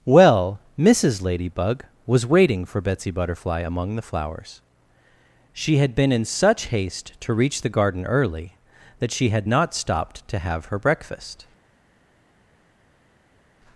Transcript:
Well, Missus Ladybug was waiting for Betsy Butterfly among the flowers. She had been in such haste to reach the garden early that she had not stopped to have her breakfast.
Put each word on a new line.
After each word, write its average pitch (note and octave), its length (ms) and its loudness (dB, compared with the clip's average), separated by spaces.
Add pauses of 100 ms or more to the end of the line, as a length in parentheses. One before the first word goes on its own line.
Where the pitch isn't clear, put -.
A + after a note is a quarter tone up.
Well, B2 540 6 (180)
Missus C#3+ 440 2
Ladybug F2+ 640 -2 (240)
was A#2+ 180 2
waiting B2+ 400 2
for G2+ 160 -6
Betsy F#2+ 300 -4
Butterfly E2+ 480 -4
among F2+ 360 -4
the A2 60 -6
flowers. - 580 -8 (920)
She D3+ 260 0
had C3 180 0
been C#3 160 2
in A2+ 120 0
such - 420 0
haste - 520 -6
to - 140 -6
reach B2 300 0
the B2 80 -4
garden G2+ 360 0
early F#2 480 -2 (460)
that A#2+ 120 -4
she A#2+ 180 0
had G#2 200 0
not C#3 260 0
stopped - 540 -6
to G2+ 120 -6
have E2 260 -4
her G2+ 160 -6
breakfast. - 680 -4 (2250)